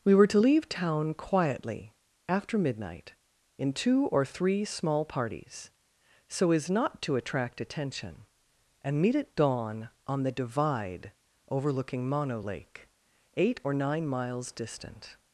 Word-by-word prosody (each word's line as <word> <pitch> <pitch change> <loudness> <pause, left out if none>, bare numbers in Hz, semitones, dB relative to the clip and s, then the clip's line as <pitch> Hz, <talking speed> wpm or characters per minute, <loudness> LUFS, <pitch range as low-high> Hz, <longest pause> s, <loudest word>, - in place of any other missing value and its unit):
We 195 0 +8
were 205 +1 +10
to 205 +1 +5
leave 285 +9 +7
town 155 -3 -1
quietly, 115 - -1 0.3
after 200 +4 0
midnight, 110 - -3 0.4
in 135 0 -1
two 255 - +3
or 140 -1 +3
three 190 +7 0
small 155 -7 -1
parties, 120 -4 -6 0.6
so 185 -3 +2
as 160 0 +2
not 210 +5 +1
to 140 -6 0
attract 120 -1 -3
attention, 120 - -8 0.6
and 145 +2 0
meet 220 +9 +5
at 295 -2 -1
dawn 115 -6 +1 0.2
on 135 0 -2
the 130 - +1
"divide" 125 - -2 0.4
overlooking 135 -2 -2
Mono 135 -5 -1
Lake, 100 -2 -11 0.5
eight 205 +9 +2
or 140 - -1
nine 140 +3 0
miles 125 -2 -4
distant. 115 -1 -11
140 Hz, 135 wpm, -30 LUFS, 125-180 Hz, 0.6 s, were